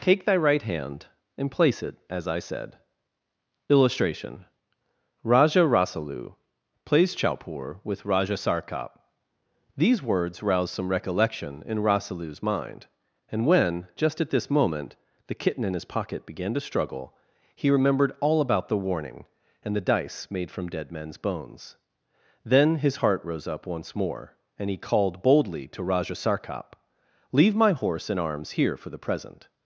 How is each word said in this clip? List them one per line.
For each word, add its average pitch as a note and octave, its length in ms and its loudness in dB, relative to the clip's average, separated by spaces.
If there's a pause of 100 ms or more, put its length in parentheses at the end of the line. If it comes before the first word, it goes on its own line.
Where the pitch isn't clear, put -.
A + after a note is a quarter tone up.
Take F#3+ 240 4
thy G3+ 100 4
right D3+ 280 4
hand, D2 420 -4 (320)
and C3+ 140 -4
place D3+ 320 2
it D#2 120 -6 (140)
as F2 180 -6
I E2+ 120 -2
said." A1+ 380 -8 (920)
Illustration: G#2+ 760 2 (800)
Raja C#3 360 4
Rasalu F2 760 0 (500)
plays F3 300 2
chaupur D2+ 680 -4
with G2+ 200 -4
Raja G2 300 0
Sarkap. E2+ 680 -4 (760)
These F#3+ 240 2
words F#2 400 0
rouse F2+ 300 0
some F#2 180 -4
recollection F2+ 760 -2
in G#2+ 100 -4
Rasalu's G2+ 640 -2
mind, D2 460 -4 (440)
and A2 140 -2
when, F#2 500 2
just D#3 240 -2
at D#3 120 -2
this B2 180 0
moment, F2 460 0 (320)
the - 80 -6
kitten - 280 -2
in F#2+ 120 -2
his F2 100 -6
pocket - 400 -6
began F2+ 300 -6
to C#3 40 -2
struggle, C#2+ 560 -4 (400)
he - 140 0
remembered C#3 500 4
all D#3 220 2
about A#2 280 0
the A2 80 2
warning, D#2+ 500 -4 (360)
and G#2 120 -4
the G#2 60 0
dice F2+ 500 -2
made F#2 180 -4
from F2+ 180 -6
dead D#2 240 -8
men's D#2 260 -10
bones. D2+ 600 -8 (680)
Then C#3+ 340 6
his C#3 200 2
heart G#2 260 2
rose D#2+ 240 -6
up D#2 200 -6
once E2 280 -8
more, E2 400 -4 (220)
and G2+ 140 -4
he F#2+ 60 -2
called F#2+ 440 0
boldly A2 460 4
to - 160 -10
Raja F2+ 320 -2
Sarkap, - 600 -4 (560)
"Leave F#3 220 6
my G#3+ 200 4
horse F#2 360 -4
and F#2 100 -2
arms D2+ 320 -4
here G#2+ 240 0
for - 140 -14
the D2 80 -12
present. F2 500 -8 (180)